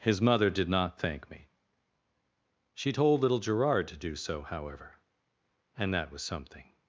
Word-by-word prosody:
His 110 -4 +2
mother 115 -3 +5
did 95 -1 -1
not 90 -1 0
thank 80 -5 -4
me. - - -19 1.3
She 140 - -2
told 150 +1 +4
little 130 -2 +3
Gerard 115 +7 +1
to 85 - -13
do 80 -1 -7
so, 75 +2 -5
however, 75 -1 -11 0.8
and 95 -2 -2
that 90 -4 -1
was - - -11
something. - - -9
95 Hz, 155 wpm, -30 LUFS, 85-120 Hz, 1.3 s, mother